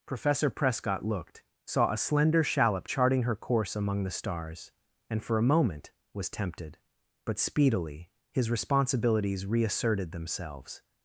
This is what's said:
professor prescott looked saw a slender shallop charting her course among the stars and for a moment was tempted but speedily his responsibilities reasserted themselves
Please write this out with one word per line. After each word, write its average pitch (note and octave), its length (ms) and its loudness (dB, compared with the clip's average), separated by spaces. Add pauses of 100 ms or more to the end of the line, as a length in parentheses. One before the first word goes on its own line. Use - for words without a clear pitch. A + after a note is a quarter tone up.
professor C#3+ 440 0
prescott A#2+ 560 -2
looked G2+ 380 -4 (220)
saw - 260 2
a A2+ 60 0
slender D3+ 460 2
shallop A2+ 460 2
charting C3 380 2
her A#2 120 0
course A2 400 0
among G2+ 280 0
the F#2 60 -2
stars E2 600 -6 (380)
and G#2+ 120 -2
for A2+ 160 0
a A2+ 100 4
moment C3 440 0 (220)
was G2 160 -4
tempted E2+ 480 -6 (460)
but G#2+ 140 -4
speedily F2 720 0 (200)
his A#2 200 0
responsibilities A2 960 0
reasserted G#2+ 680 0
themselves D#2+ 720 -8 (220)